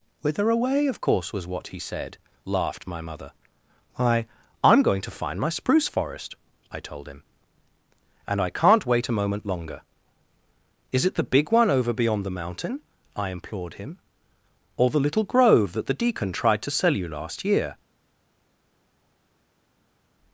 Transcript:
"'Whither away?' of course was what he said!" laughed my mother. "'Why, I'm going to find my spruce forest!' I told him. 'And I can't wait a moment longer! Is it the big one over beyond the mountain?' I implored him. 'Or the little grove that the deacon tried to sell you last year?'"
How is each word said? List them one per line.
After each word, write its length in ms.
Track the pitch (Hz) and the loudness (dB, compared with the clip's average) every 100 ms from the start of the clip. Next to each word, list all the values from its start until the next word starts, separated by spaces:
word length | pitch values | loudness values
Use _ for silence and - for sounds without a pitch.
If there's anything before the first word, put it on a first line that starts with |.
| _ _ | _ _
"'Whither 280 | 147 156 214 | -4 0 0
away?' 380 | 233 254 277 294 | 2 2 2 0
of 140 | 226 | 0
course 320 | - 104 - | 0 0 0
was 140 | 101 87 | -8 -6
what 200 | 90 - | -8 -8
he 120 | 85 | -12
said!" 380 | - 85 69 - _ _ | -8 -6 -6 -12 _ _
laughed 420 | - 98 82 - - | -2 0 0 -4 -8
my 140 | 85 | -8
mother. 320 | 82 76 71 _ _ _ _ _ _ | -8 -10 -14 _ _ _ _ _ _
"'Why, 320 | - 123 117 113 _ _ _ | -2 0 2 -2 _ _ _
I'm 200 | 135 240 | 6 6
going 180 | 175 98 | 4 0
to 80 | - | -4
find 280 | - 76 87 | -8 -6 -4
my 100 | 143 | -4
spruce 400 | - - 302 - | -2 2 2 2
forest!' 460 | 101 78 71 - - _ _ _ | -2 -4 -8 -14 -18 _ _ _
I 80 | 80 | -12
told 280 | - 73 71 | -10 -12 -12
him. 160 | 69 _ _ _ _ _ _ _ _ _ _ - | -16 _ _ _ _ _ _ _ _ _ _ -4
'And 140 | 101 | -2
I 80 | 90 | -2
can't 380 | - 170 220 123 | 2 4 4 4
wait 220 | 120 117 | 0 0
a 100 | 110 | 0
moment 260 | 101 101 | 0 -2
longer! 360 | 101 90 80 71 _ _ _ _ _ _ _ _ _ _ _ | -4 -6 -6 -12 _ _ _ _ _ _ _ _ _ _ _
Is 140 | 127 | 0
it 100 | 175 | 0
the 80 | - | -2
big 280 | 143 135 151 | 2 2 4
one 180 | 226 220 | 2 4
over 240 | 135 120 | 2 0
beyond 320 | 113 113 107 | 0 0 0
the 60 | 95 | -2
mountain?' 500 | 92 87 90 180 277 _ _ _ | -4 -6 -6 -6 -8 _ _ _
I 140 | - 98 | -6 -4
implored 460 | 90 - 101 87 | -6 -8 -8 -8
him. 240 | - 107 180 _ _ _ _ _ _ _ - | -10 -12 -14 _ _ _ _ _ _ _ 0
'Or 120 | 123 | 2
the 120 | 143 | 4
little 240 | 143 214 | 2 0
grove 480 | 208 254 247 139 98 | 0 4 6 6 4
that 140 | 107 - | -2 -4
the 120 | 135 | 0
deacon 320 | 240 - 98 | 0 0 -4
tried 280 | 87 120 107 | 0 2 2
to 80 | - | -2
sell 240 | - 180 | 0 0
you 140 | 120 87 | 0 -2
last 360 | 76 82 - | -6 -8 -6
year?'" 300 | 196 180 76 - _ _ _ _ _ _ _ _ _ _ _ _ _ _ _ _ _ _ _ _ _ _ _ _ _ | 0 0 0 -8 _ _ _ _ _ _ _ _ _ _ _ _ _ _ _ _ _ _ _ _ _ _ _ _ _